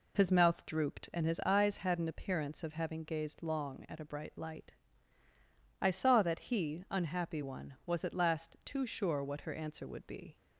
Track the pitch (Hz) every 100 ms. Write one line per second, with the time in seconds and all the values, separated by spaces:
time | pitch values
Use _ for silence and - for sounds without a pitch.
0 | _ - 185 180 175 170 - 156 147 -
1 | - 170 160 165 - 202 208 202 185 175
2 | 165 - - 180 147 - 160 156 160 160
3 | 156 156 151 - 165 156 143 135 - 165
4 | 151 147 151 - 160 156 - _ _ _
5 | _ _ _ _ _ _ - _ 190 180
6 | 254 240 170 165 - 233 151 160 - -
7 | 165 180 170 156 139 135 139 131 - 170
8 | 185 180 175 156 - - - 269 262 -
9 | 185 143 139 143 - - 156 - 131 123
10 | - - - - _